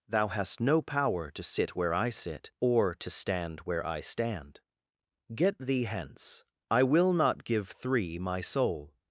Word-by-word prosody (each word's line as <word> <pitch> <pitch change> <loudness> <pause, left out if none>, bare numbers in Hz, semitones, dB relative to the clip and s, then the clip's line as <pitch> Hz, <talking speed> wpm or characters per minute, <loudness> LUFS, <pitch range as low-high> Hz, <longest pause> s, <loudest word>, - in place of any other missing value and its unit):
Thou 105 0 +2
hast 100 -3 -2
no 145 +7 +4
power 140 - -1
to - - -9
sit - - -1
where 85 -2 +1
I 115 +8 +2
sit, 85 -9 -7
or 120 -7 +4
to - - -6
stand 85 -5 -2
where 85 0 -3
I 80 -1 -3
stand. 100 -12 -4 0.7
Get 190 - +2
thee 130 -1 0
hence, 115 - -6 0.3
I 125 +4 +6
will 170 +8 +5
not 160 -3 +3
give 110 -4 -1
three 110 -10 -2
my 90 0 -3
soul." 75 -4 -1
105 Hz, 165 wpm, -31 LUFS, 85-125 Hz, 0.7 s, I